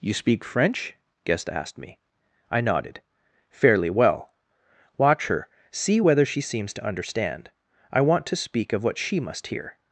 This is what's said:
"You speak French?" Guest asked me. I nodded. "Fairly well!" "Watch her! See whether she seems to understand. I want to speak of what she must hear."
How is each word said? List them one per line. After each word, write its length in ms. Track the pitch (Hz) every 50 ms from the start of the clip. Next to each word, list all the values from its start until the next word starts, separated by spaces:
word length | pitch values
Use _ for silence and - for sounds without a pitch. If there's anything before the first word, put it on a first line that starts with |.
"You 120 | - 101 104
speak 280 | - - - 117 104 -
French?" 520 | - - 123 139 202 262 - - - - _ _ _ _ _ _
Guest 220 | - 85 82 -
asked 300 | - 82 80 73 - -
me. 220 | - 67 - - _ _ _ _ _ _ _ _ _ _ _
I 100 | - 120
nodded. 420 | 120 117 90 73 58 - - - _ _ _ _ _ _ _ _ _ _
"Fairly 400 | _ - - 127 110 98 87 82
well!" 420 | 95 110 123 104 76 - - _ _ _ _ _ _ _ _ _ _ _ _ _ _
"Watch 300 | - 139 143 156 - -
her! 200 | - 92 - - _ _ _ _ _
See 320 | - - - - 208 226
whether 240 | 220 165 147 143 143
she 160 | - - 143
seems 320 | - - - 113 101 98 -
to 100 | - 110
understand. 640 | 107 95 85 87 - - 113 107 85 65 - - - _ _ _ _ _ _ _ _
I 80 | - 131
want 260 | 139 147 165 170 - -
to 80 | 185
speak 360 | - - - - 117 104 -
of 100 | - 101
what 160 | 110 113 - -
she 220 | - - - 170
must 280 | - 78 - - -
hear." 300 | - 113 113 - - - _ _ _